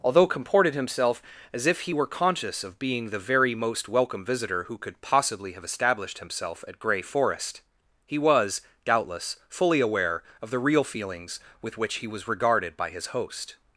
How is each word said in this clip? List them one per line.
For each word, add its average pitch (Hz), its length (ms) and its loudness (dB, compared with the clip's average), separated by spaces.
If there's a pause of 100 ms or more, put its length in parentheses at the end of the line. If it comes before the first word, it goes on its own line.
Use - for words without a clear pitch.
Although 151 240 6
comported 170 460 2
himself 127 480 0 (320)
as 123 140 0
if 170 140 0
he 180 120 -4
were 147 140 2
conscious 175 580 -2
of 92 140 -14
being 120 320 -4
the 104 80 -4
very 127 360 4
most 113 340 -2
welcome 107 360 2
visitor 98 400 -2
who 107 160 -10
could - 240 -12
possibly 101 500 0
have 87 120 -14
established 107 560 -2
himself 85 480 -8
at 92 120 -16
Gray 104 220 0
Forest, - 600 -2 (440)
he 147 120 -4
was, 139 440 4 (220)
doubtless, 87 540 0 (100)
fully 170 320 4
aware 95 420 0 (180)
of 113 100 -12
the 127 100 -2
real 143 240 4
feelings 92 560 -8 (220)
with 110 160 -8
which 110 180 -2
he 117 120 -8
was 107 200 -8
regarded 107 480 2
by 85 140 -4
his 87 180 -8
host. - 500 -8 (180)